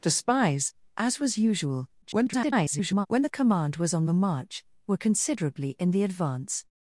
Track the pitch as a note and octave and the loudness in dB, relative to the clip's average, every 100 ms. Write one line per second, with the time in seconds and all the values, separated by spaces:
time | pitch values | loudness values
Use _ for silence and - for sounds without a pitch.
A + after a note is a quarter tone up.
0 | E3+ - - C4 G#3 C#3 - - - - | 0 0 0 2 2 0 -4 -8 -16 -4
1 | A#3 B3 C#4 G#3+ A3 G3 D3 C3 C3 _ | -2 0 -2 2 2 2 -2 -4 -6 _
2 | - G#3 B3+ B3+ C#4 B3+ D3+ D3 F3+ G3 | -4 0 0 0 0 2 0 -2 0 0
3 | G3 A#3+ C#4+ - B3 F#3+ D3 D3+ E3+ E3+ | 0 0 0 2 2 4 0 0 0 0
4 | D#3+ F3 G3 C#3+ - - _ - - F#3+ | 2 2 2 -2 -6 -16 _ -16 -4 0
5 | A3 G3+ - C#4+ D3+ C#3+ C#3 - F3+ F#3+ | 2 0 0 -2 -2 -4 -8 -2 0 2
6 | G3+ F3+ D#3 B2+ C3 - - _ | 0 -2 -2 -4 -6 -8 -10 _